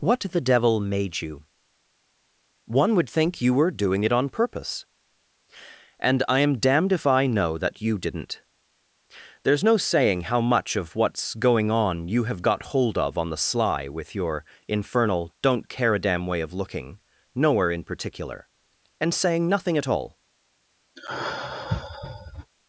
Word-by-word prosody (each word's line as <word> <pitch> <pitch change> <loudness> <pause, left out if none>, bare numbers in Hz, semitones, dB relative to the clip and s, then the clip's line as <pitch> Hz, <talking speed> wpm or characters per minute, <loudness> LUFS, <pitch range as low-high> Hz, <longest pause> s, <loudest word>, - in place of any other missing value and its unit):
What 230 - +2
the 180 -3 -2
devil 120 -3 +4
made 100 -3 -2
you? 75 -2 -10 1.2
One 140 - +3
would 175 - +3
think 165 +2 0
you 125 0 +3
were 150 +7 +4
doing 100 - -1
it 110 - +2
on 125 +3 +2
purpose. 230 - -3 1.1
And 130 +1 +2
I 130 +1 +3
am 145 -1 +3
damned 145 - +3
if 185 -5 +1
I 135 -1 +4
know 95 -9 0
that - - -4
you 110 -2 0
didn't. - - -6 1.0
There's 145 +5 +3
no 225 +1 +6
saying 95 - +2
how 120 +8 0
much 120 0 +1
of 85 -3 -5
what's - - -1
going 115 -2 +3
on 95 -7 0
you 120 +6 +1
have 110 -6 -5
got - - -1
hold 125 -6 +1
of 70 +1 -1
on 85 -1 -2
the 80 -1 -2
sly 70 -1 0
with 80 +2 -10
your - - -3 0.2
infernal 105 -4 -1
don't 130 -4 +1
care 120 -4 +1
a 105 - +1
damn 90 -3 0
way 90 -2 -2
of 80 - -6
looking 95 +1 -8 0.4
nowhere 130 - +3
in 85 -1 -4
particular, - - -9 0.5
and 165 +2 +1
saying 170 -2 +2
nothing 185 -3 +1
at 140 -2 -1
all. - - -2
120 Hz, 155 wpm, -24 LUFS, 95-145 Hz, 1.2 s, no